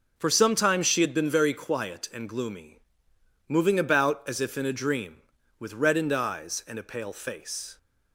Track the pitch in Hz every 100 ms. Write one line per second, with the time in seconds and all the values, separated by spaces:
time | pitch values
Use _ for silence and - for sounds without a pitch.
0 | _ _ 165 - 220 214 208 - 170 -
1 | 160 139 156 156 151 - - 143 104 85
2 | - 120 110 117 117 95 78 76 _ _
3 | _ _ _ _ _ 151 175 190 160 143
4 | 139 151 - 123 131 139 135 131 135 139
5 | 90 78 _ _ _ _ 110 107 151 156
6 | 156 139 117 87 80 - - 113 - 120
7 | 104 - - 90 - - - - _ _
8 | _